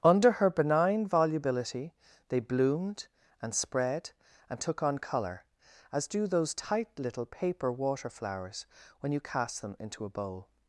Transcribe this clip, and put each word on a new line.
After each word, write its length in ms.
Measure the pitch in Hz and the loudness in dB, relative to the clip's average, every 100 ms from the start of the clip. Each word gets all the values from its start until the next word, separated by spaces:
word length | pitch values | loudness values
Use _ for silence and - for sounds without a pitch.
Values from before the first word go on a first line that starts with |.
Under 280 | 160 190 240 | 8 8 6
her 180 | - 196 | 6 2
benign 560 | 170 147 151 180 214 | 4 4 4 4 2
volubility 880 | 202 170 160 156 143 123 120 120 160 _ _ - _ | 2 2 4 2 0 0 -2 -8 -10 _ _ -20 _
they 100 | 127 | -4
bloomed 680 | 113 127 131 151 196 208 - _ _ _ | 0 2 4 2 -4 -8 -14 _ _ _
and 140 | 220 | -6
spread 600 | - - 131 127 147 - _ _ - _ | -4 -2 -2 0 -2 -8 _ _ -20 _
and 100 | 127 | -6
took 220 | - 156 | -4 0
on 160 | 147 143 | 0 -2
color 480 | - 135 95 90 _ _ _ - _ | -2 -2 -2 -8 _ _ _ -20 _
as 160 | 143 - | -4 -2
do 180 | 208 | -2
those 300 | 208 180 160 | 0 0 0
tight 420 | - - 214 226 - | -4 -2 -4 -4 -6
little 300 | 127 123 117 | -6 -4 -8
paper 440 | - 180 175 127 | -4 -4 0 -2
water 380 | 123 135 135 120 | 0 -2 -2 -6
flowers 580 | - 104 95 92 - - - - _ | -6 -6 -6 -8 -12 -16 -20 -20 _
when 120 | 143 | -4
you 80 | 147 | -4
cast 400 | - 135 120 - | -2 -4 -4 -6
them 160 | 104 95 | -10 -10
into 280 | 107 - 104 | -12 -8 -8
a 40 | |
bowl. 380 | 104 98 92 95 _ | -6 -6 -8 -16 _